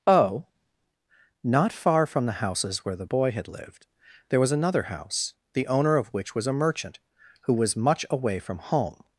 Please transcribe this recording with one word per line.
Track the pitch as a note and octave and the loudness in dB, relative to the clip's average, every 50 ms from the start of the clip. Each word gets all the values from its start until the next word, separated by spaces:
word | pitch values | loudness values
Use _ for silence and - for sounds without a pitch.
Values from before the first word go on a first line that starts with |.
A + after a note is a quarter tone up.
| _ | _
o | G3+ F#3+ F3 A#2 F#2+ F#2+ B2+ - _ _ _ _ _ _ _ _ _ _ _ _ _ _ _ _ _ _ _ - | 6 6 6 6 4 0 -8 -10 _ _ _ _ _ _ _ _ _ _ _ _ _ _ _ _ _ _ _ -2
Not | B2 A#2+ C#3 F3+ A3+ | 2 4 4 4 2
far | - - - F3 D#3+ D#3+ D#3 | -2 0 2 4 4 4 2
from | - - C#3+ B2 | 2 0 -2 0
the | A#2 G2+ - - | 0 -2 -2 -2
houses | G2 F2+ - - G2+ F#2+ - _ | -2 -2 -2 -4 -4 -6 -6 _
where | G2+ F#2 | -6 -6
the | F2+ F#2+ | -6 -6
boy | - - C3 C3 C3 | -2 0 0 0 0
had | G#2+ A2+ - | -2 -4 -8
lived, | - F#2 - - - _ _ _ _ _ _ _ - - - _ _ | -8 -12 -14 -14 -16 _ _ _ _ _ _ _ -20 -20 -20 _ _
there | - B2+ | 2 2
was | C3 B2+ | 2 2
another | D3 D3 D#3+ F3+ F3 C#3 - | 2 0 0 0 0 -2 -2
house, | - G2 D2+ D#2 - - - - - _ _ _ _ _ | -4 -8 -10 -10 -8 -6 -6 -6 -8 _ _ _ _ _
the | C3+ B2+ | -4 -2
owner | G#2 C3 C3+ D3 D#3 D#3 | 0 2 2 4 4 2
of | C#3+ A2+ | 2 0
which | - - G2+ F#2+ - - | -2 -6 -6 -6 -4 -6
was | A#2 G#2+ | -4 -4
a | C3+ C3+ | -2 -2
merchant, | C#3 D#3 D#3+ D3+ - - F2+ - - _ _ _ _ - - _ _ | 0 0 0 -2 -4 -10 -12 -16 -20 _ _ _ _ -20 -20 _ _
who | _ - B2 | _ 0 2
was | A2+ A2+ G#2 - | 2 2 0 0
much | A2+ A2+ C#3+ D#3 - - - | 0 2 2 0 0 -2 -4
away | - C3 C3 A2+ G2 F2+ | -4 -2 -2 -2 -2 -4
from | - - F#2 | -6 -8 -10
home. | F2 - - D#3+ D3 A2 - - _ - _ _ | -10 -4 -2 -2 0 0 -2 -8 _ -20 _ _